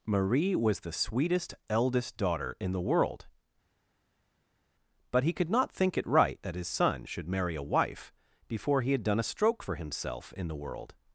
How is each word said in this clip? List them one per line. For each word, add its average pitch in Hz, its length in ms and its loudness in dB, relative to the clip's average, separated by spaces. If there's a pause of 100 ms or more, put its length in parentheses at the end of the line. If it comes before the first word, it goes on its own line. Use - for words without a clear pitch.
Marie 110 500 2
was 113 240 2
the 82 120 -6
sweetest 165 600 0 (160)
eldest 123 480 2
daughter 78 420 0
in 92 120 -2
the 92 100 0
world, 131 460 0 (1800)
but 127 140 2
he 160 80 2
could 160 180 -2
not 240 220 2
think 185 260 0
it - 80 -2
right 110 360 4
that 90 120 -4
his 87 140 -4
son 87 360 0
should 82 220 -8
marry 90 300 0
a 71 60 -4
wife 92 500 -2 (360)
before 135 340 0
he 127 100 0
had 127 100 0
done 104 160 2
a 113 60 0
stroke - 400 0
for 87 140 -4
himself 69 580 -6
in 90 160 -4
the 73 120 -6
world. 60 340 -8 (180)